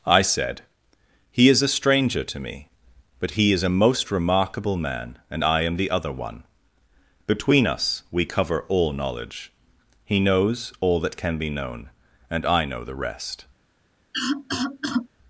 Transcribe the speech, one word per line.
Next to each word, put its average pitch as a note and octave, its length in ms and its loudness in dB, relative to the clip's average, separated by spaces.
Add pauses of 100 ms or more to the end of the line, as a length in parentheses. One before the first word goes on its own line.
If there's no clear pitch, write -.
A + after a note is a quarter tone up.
I F2+ 180 4
said: C2 400 -4 (680)
"He B2 160 6
is C3 140 6
a C#3 60 0
stranger C3+ 560 0
to - 160 -10
me, C2+ 320 -12 (480)
but F#2 120 -4
he G#2 200 4
is F2+ 100 4
a F#2 80 2
most G#2 400 4
remarkable F#2+ 680 0
man B1 440 -6 (100)
and D#2+ 140 -4
I D#2+ 220 2
am E2+ 120 0
the F#2 160 -2
other D#2+ 220 -4
one. A1+ 320 -10 (840)
Between B2 400 2
us - 420 -4
we F2 160 0
cover E2+ 440 -2
all E2+ 240 2
knowledge; B1+ 580 -8 (540)
he G2+ 160 2
knows G2 580 2
all F2+ 220 2
that - 160 -4
can E2 200 -4
be D#2 120 -4
known, B1 420 -8 (400)
and E2 140 -4
I D#2+ 200 2
know A#1+ 200 -8
the C2 100 -10
rest." - 500 -8 (1900)